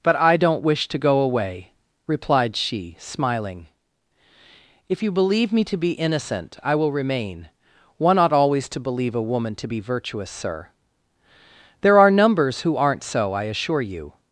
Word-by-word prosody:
"But 165 0 +4
I 165 +1 +5
don't 165 -3 +2
wish 155 -1 +1
to - - -5
go 140 -2 +3
away," 100 -9 -3 0.3
replied 135 -7 0
she, 85 -7 -4
smiling. 100 -9 -5 1.2
"If 185 +4 -4
you 210 - -1
believe 200 +5 +1
me 225 -1 +3
to 200 - -4
be 175 -1 -1
innocent, 155 -7 -4
I 145 +1 +1
will 155 -1 0
remain. 120 - -5 0.5
One 180 +4 +4
ought 170 -2 +5
always 140 -2 +2
to - - -7
believe 125 -2 -4
a 120 - -2
woman 115 -1 -4
to - - -9
be 115 -1 -6
virtuous, 110 -4 -7
sir. - - -9 1.1
There 200 0 +7
are 200 0 +9
numbers 195 - +3
who 165 -3 0
aren't 140 -2 +1
so, 100 -2 -3
I 100 +1 -3
assure 120 - -2
you." 85 -9 -10
135 Hz, 170 wpm, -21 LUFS, 110-165 Hz, 1.2 s, are